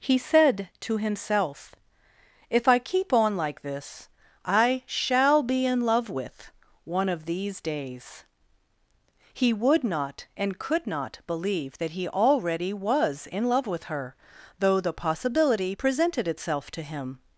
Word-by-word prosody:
He 265 -1 +4
said 260 - +4
to 225 - -2
himself: 210 -6 -2 0.8
"If 235 +1 +1
I 250 -1 +8
keep 370 +6 -2
on 215 -4 +4
like 150 -3 -4
this 140 0 -9 0.4
I 235 +7 +3
shall 275 +4 +4
be 260 +1 0
in 250 -1 +1
love 230 -1 +1
with 130 -7 -9 0.3
one 185 +4 -1
of 165 -3 -4
these 190 +3 -4
days." 135 -5 -8 1.1
He 245 -3 +2
would 260 +8 +3
not 150 - -3
and 200 -2 -2
could 325 +7 -2
not - - -5
believe 170 -5 -3
that 165 -1 -3
he 180 +1 -5
already 190 -5 +2
was 200 - 0
in 215 +6 -2
love 250 0 +2
with 175 -6 -5
her, 140 -5 -7 0.4
though 195 -1 +4
the 175 -3 -2
possibility 200 - +1
presented 265 - 0
itself 155 -3 -4
to 165 - -7
him. 140 -4 -9
200 Hz, 145 wpm, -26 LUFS, 165-250 Hz, 1.1 s, I